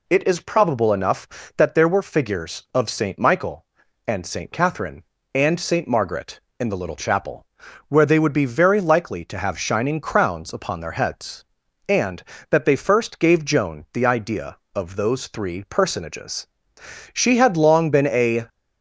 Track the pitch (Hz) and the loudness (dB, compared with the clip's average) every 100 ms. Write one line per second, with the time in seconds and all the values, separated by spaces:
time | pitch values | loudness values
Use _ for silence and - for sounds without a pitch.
0 | _ 185 196 175 - 220 190 127 113 101 | _ 0 2 -2 -2 2 2 2 0 2
1 | 95 127 - - - - 151 - 165 196 | 0 -2 -6 -20 -14 0 2 4 4 2
2 | - 156 110 95 82 - _ 127 113 - | 0 -2 -2 -4 -6 -14 _ -2 -2 -4
3 | 101 - 123 180 95 78 _ _ _ _ | -4 2 2 2 -4 -10 _ _ _ _
4 | - 101 87 98 - - 175 - 87 71 | -6 -6 -6 -10 -10 -2 -2 0 -10 -10
5 | _ _ _ 135 143 170 - 170 151 117 | _ _ _ 0 0 0 -2 -2 0 0
6 | 92 78 - - _ _ 120 95 85 76 | 0 -6 -10 -20 _ _ -6 -4 -6 -6
7 | - 98 - 60 _ _ - - _ 147 | -2 -2 -2 -14 _ _ -20 -20 _ 4
8 | 147 156 156 143 135 120 180 208 170 156 | 6 4 2 0 -2 2 4 4 4 2
9 | - 90 82 95 98 85 - 110 131 156 | 2 -10 -8 -4 -4 -4 -2 -2 -2 -4
10 | - 214 143 82 80 - - 87 82 - | 0 0 0 -2 -10 -12 -8 -8 -8 -4
11 | 110 - - - _ _ _ _ - 196 | -4 -4 -16 -18 _ _ _ _ -2 0
12 | 101 87 - - - 156 160 135 - 214 | 0 -8 -16 -20 -2 0 2 0 2 0
13 | 226 - 165 170 143 143 92 76 - 120 | 0 -2 2 2 2 0 0 -8 -10 -2
14 | 123 123 107 101 71 - _ 104 87 98 | 0 0 -2 -6 -8 -16 _ -8 -6 -2
15 | 104 127 - - 95 87 - - 190 101 | -2 -2 -6 -8 -6 -8 -4 0 0 -2
16 | 80 - - - - _ _ _ - - | -10 -14 -12 -14 -14 _ _ _ -20 -20
17 | - - 233 247 254 165 156 160 160 143 | -12 -2 2 4 4 6 6 6 4 2
18 | 143 123 120 117 117 _ _ _ | 2 2 2 0 -6 _ _ _